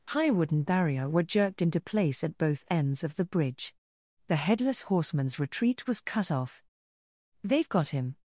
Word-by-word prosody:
High 305 +1 +2
wooden 160 - +2
barrier 145 -6 +1
were 170 +3 +3
jerked 195 +2 +1
into 170 0 +2
place 165 -8 0
at 160 - -3
both 150 -4 0
ends 140 -6 0
of 155 -2 -4
the 185 - 0
bridge. 150 -8 -2 0.5
The - - +2
Headless 230 - +1
Horseman's 155 -8 0
retreat 235 - -1
was 240 -4 +2
cut 205 -7 -2
off. 130 -3 -4 0.8
"They've 280 +9 +2
got 175 -8 +2
him!" 130 -2 -4
170 Hz, 165 wpm, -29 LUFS, 145-205 Hz, 0.8 s, were